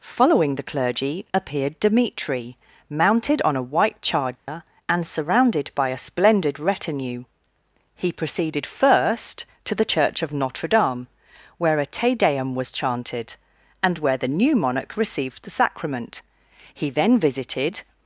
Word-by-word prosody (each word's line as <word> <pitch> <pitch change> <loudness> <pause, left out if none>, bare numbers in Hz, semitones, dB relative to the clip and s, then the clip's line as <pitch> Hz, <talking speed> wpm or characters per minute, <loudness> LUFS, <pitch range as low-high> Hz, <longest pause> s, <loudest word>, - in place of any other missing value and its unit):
Following 150 - +3
the 140 - -7
clergy 135 +4 -3
appeared 145 -5 -2
Dmitri, 150 - 0 0.3
mounted 220 - +3
on 150 - +2
a 130 - -1
white 150 - 0
charger, 135 +4 -2 0.3
and 170 0 +1
surrounded 170 - +2
by 135 -2 +1
a 130 -1 +1
splendid 185 -6 +3
retinue. 145 -8 -3 0.7
He 180 - -3
proceeded 160 -2 -2
first 245 -4 +2 0.2
to - - -2
the 220 - +2
church 160 -1 +1
of 150 -2 -4
Notre 135 +3 -3
Dame, 130 - +2 0.5
where 160 -2 +2
a 145 - 0
Te 235 - +1
Deum 135 - +1
was 130 -1 -4
chanted, 120 -3 -4 0.5
and 180 -3 +2
where 135 -3 +1
the 125 - -3
new 225 - +2
monarch 135 - -1
received 145 - -2
the - - -7
sacrament. - - -2 0.5
He 150 - -4
then 210 - +4
visited 135 - -1
150 Hz, 140 wpm, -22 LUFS, 130-190 Hz, 0.7 s, then